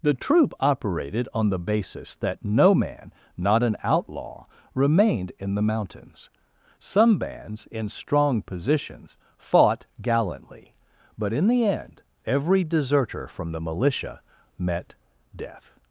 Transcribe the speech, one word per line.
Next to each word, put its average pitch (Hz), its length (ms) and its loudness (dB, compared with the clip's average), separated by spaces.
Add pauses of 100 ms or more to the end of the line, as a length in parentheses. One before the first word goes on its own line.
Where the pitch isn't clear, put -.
The 147 100 4
troop 311 460 2
operated 104 720 0
on 110 160 2
the 95 100 0
basis 98 560 -4
that 95 280 -4
no 139 300 4
man 92 400 -2 (240)
not 101 240 2
an 117 220 0
outlaw 76 640 -4 (280)
remained 143 640 2
in 98 160 -2
the 104 60 0
mountains. - 680 -4 (500)
Some 220 380 4
bands, 113 520 -8
in 110 200 -4
strong 147 520 0
positions, - 760 -4 (220)
fought 117 480 2 (160)
gallantly, 101 720 -2 (440)
but 107 160 -2
in 156 140 2
the 240 180 2
end 139 360 -4 (240)
every 151 380 2
deserter 139 640 0
from 82 240 -6
the 80 100 -4
militia 82 600 -2 (360)
met 90 380 -4 (400)
death. - 380 -14 (160)